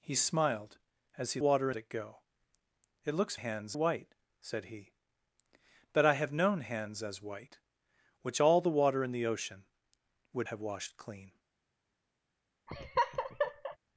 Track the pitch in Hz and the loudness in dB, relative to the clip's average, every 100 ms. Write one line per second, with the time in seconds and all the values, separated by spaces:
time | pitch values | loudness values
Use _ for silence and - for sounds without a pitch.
0 | - 135 - 160 151 110 104 - _ _ | -2 -2 0 2 2 0 -6 -20 _ _
1 | _ - 123 131 143 139 135 120 110 113 | _ -8 -6 2 4 4 2 -4 -6 -8
2 | 107 - _ _ _ _ _ _ _ _ | -8 -16 _ _ _ _ _ _ _ _
3 | 151 156 208 - 120 107 104 143 165 139 | -6 -2 -2 -4 -6 -6 -6 0 0 0
4 | - _ _ _ - 110 - 110 98 _ | -8 _ _ _ -8 -8 -8 -16 -18 _
5 | _ _ _ _ _ _ _ _ _ 156 | _ _ _ _ _ _ _ _ _ 6
6 | 151 139 147 147 190 190 120 113 104 104 | 6 4 0 2 2 0 -4 -6 -6 -8
7 | 110 95 104 101 123 - _ _ _ _ | -8 -8 -10 -12 -14 -20 _ _ _ _
8 | _ _ 127 - 151 170 175 151 139 135 | _ _ -6 4 6 6 4 4 4 2
9 | 127 123 117 110 - 98 95 _ _ _ | -2 -2 -2 -2 -6 -12 _ _ _ _
10 | _ _ _ 127 110 107 104 98 - - | _ _ _ -6 -4 -4 -6 -6 -10 -12
11 | - 101 95 _ _ _ _ _ _ _ | -14 -14 -18 _ _ _ _ _ _ _
12 | _ _ _ _ _ _ - 571 554 - | _ _ _ _ _ _ -16 -14 -2 0
13 | 523 - - - 571 - - - _ | 0 -2 -6 -4 -4 -4 -14 -14 _